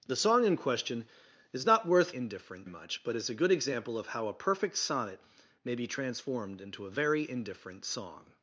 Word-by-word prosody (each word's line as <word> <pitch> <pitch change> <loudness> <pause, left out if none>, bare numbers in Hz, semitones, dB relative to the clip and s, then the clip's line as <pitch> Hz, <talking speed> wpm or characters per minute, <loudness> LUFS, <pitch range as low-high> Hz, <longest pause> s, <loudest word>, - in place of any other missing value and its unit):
The 130 - -1
song 225 - +6
in 180 -6 +4
question 120 -1 -2 0.5
is 130 - -4
not 225 -3 +7
worth 180 0 +5
indifferent 105 -6 -9
much, 90 -2 -8
but 120 - -3
is 115 0 -2
a 120 - -5
good 180 +10 +3
example 125 -8 +1
of 110 - -6
how 115 -2 -4
a 105 - -4
perfect 195 - 0
sonnet - - 0 0.5
may 120 - -2
be 120 0 -4
transformed 120 -7 -5
into 100 +1 -11
a 95 - -11
very 150 +6 +1
indifferent 105 -6 -9
song. - - -7
125 Hz, 190 wpm, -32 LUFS, 110-165 Hz, 0.5 s, not